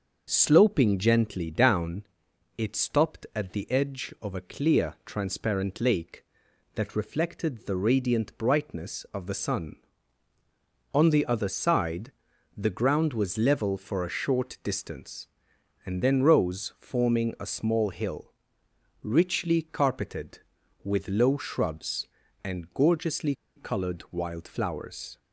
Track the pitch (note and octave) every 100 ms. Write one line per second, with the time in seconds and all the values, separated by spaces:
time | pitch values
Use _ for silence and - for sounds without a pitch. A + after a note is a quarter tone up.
0 | _ _ - - - D3+ G#3 - A2 G2
1 | G#2 A#2 A2 F#2 E2 D#2+ B2+ F#2 E2 F2
2 | - _ _ _ _ - A2 - - C#3+
3 | D#3+ - - A2 G2 G#2 - C3 C#3+ C3+
4 | - - G2+ F#2 - - D3 C3+ D#2+ -
5 | - G#2+ G2 - A2+ G2 G2 - A#2+ F#2+
6 | E2 - _ _ _ _ _ - G#2+ -
7 | - D3 E3+ - E3 A#2 - F#2+ G#2 C3+
8 | B2+ A#2 G#2+ _ A2+ C3+ - E2+ E2+ -
9 | - G2+ F2+ F#2+ - A#2 D#2+ - _ _
10 | _ _ _ _ _ _ _ _ _ C#3
11 | E3 D3+ C#3+ A#2 G2+ - - D3 E2+ E2+
12 | A#2 _ _ _ _ - G#2 F#2+ B2+ D3
13 | D#3+ B2 F#2+ - A#2+ C#3+ G2+ G2 - G2
14 | F2 - - B2+ B2 - G#2 - - C#2+
15 | - - - _ _ _ _ _ - F#2
16 | B2 C3+ C#3 D3 F2+ F#2+ - _ - B2
17 | A#2+ A#2 A#2 - G2+ - A2 A2+ G#2+ F2+
18 | G#2 D2+ - _ _ _ _ _ _ _
19 | A#2 B2+ F#3 - E3+ E3+ - - D#3 D#3+
20 | G2 - D#2+ - _ _ _ _ G2+ G2
21 | F#2+ G2+ B2+ C#3 - - F2 D#2 - -
22 | - _ _ _ G2 F2+ E2 - D3+ E3
23 | E3 - D3+ C#3 _ _ - A2 F#2 F2
24 | - F2 E2+ E2+ - - G2 D#2 - -
25 | - - _